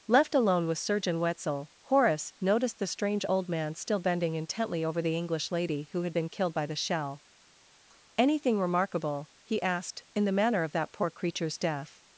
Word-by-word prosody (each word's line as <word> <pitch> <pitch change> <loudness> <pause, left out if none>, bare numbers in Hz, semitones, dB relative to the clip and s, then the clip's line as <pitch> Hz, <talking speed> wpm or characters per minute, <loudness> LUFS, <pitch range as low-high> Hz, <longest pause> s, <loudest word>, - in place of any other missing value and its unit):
Left 265 +8 +6
alone 190 - +4
with 165 -1 -1
Surgeon 195 -5 0
Wetzel, 155 -4 -2
Horace 255 - +3
noticed 225 +5 +2
the 200 - -1
strange 205 +2 -1
old 190 -1 +1
man 160 -2 -2
still 205 +5 -1
bending 175 -3 0
intently 165 +2 -2
over 160 +1 -1
the 165 0 0
English 165 -1 -2
lady 160 -4 -2
who 175 -1 -2
had 175 -1 -4
been 165 -1 0
killed 180 -2 -2
by 155 -2 -1
the 155 - -6
shell. 150 -3 -2 1.0
"Anything 260 -2 +4
remarkable," 175 -5 0
he 220 -3 -2
asked, 180 -1 -2
"in 205 - +3
the 195 -1 +2
manner 200 -3 +3
of 160 - -5
that 160 -2 -1
poor 170 - -1
creature's 165 -2 -3
death?" 155 -4 -4
175 Hz, 180 wpm, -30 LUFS, 160-200 Hz, 1.0 s, Left